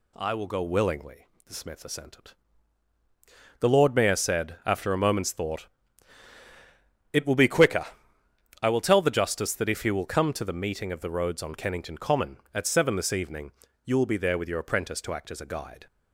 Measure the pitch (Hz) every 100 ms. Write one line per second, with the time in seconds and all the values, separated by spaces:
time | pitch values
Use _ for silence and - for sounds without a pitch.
0 | _ - 98 113 101 98 87 92 101 76
1 | 67 65 _ _ _ - 82 76 - -
2 | - - - _ _ _ _ _ _ _
3 | _ _ _ - - _ 120 135 143 123
4 | 107 95 - 87 80 85 - 98 101 95
5 | 101 104 90 - 80 78 - _ _ _
6 | _ - - - - - - _ _ _
7 | _ 147 139 135 131 - 160 92 80 -
8 | _ _ _ _ _ - 113 117 - 196
9 | 156 110 98 - 104 - 107 110 113 98
10 | 87 - 160 - 98 87 101 98 98 85
11 | 85 87 87 87 78 78 101 90 - 78
12 | - 147 80 - _ 104 - 165 143 98
13 | - 98 82 76 71 _ - _ - 127
14 | 120 104 90 87 85 82 - 101 85 82
15 | - 78 - 80 73 80 69 57 - _
16 | _